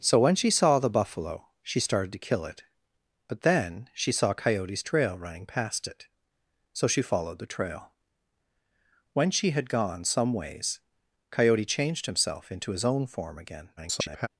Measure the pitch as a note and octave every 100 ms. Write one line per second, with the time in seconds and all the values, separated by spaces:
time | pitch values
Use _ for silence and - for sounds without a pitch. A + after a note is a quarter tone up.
0 | - B2 C3+ F#3+ A#3 - E3+ C#3 B2+ A2
1 | G2 - E2 D#2+ - _ - B2+ - G#2+
2 | F#2+ G2 - A2 D#2+ - - _ _ _
3 | _ _ - A2 D#3 F3 F2+ F2 B2 -
4 | - A#2 G#2 G2 A#2 G#2 F#2 G2 - D#3+
5 | A#2+ F#2 F2 E2+ F#2 B2+ A2 - - -
6 | - _ _ _ _ _ _ - A#2+ -
7 | B2 F#2 E2 E2 - - F#2 D2+ - _
8 | _ _ _ _ _ _ _ _ _ _
9 | _ C#3 E3+ - G3 C#3+ C3 A#2+ G2+ F2
10 | F2 - A#2+ A2+ D#2 D2 - - _ _
11 | _ _ _ - A#2 A2 G#2 - C#3+ E3
12 | - F#2 - D#2 - F#2+ - F#2+ A#2+ C3+
13 | C3+ - E2 D#2 E2+ D#2 D#2+ - E2 -
14 | - - A#2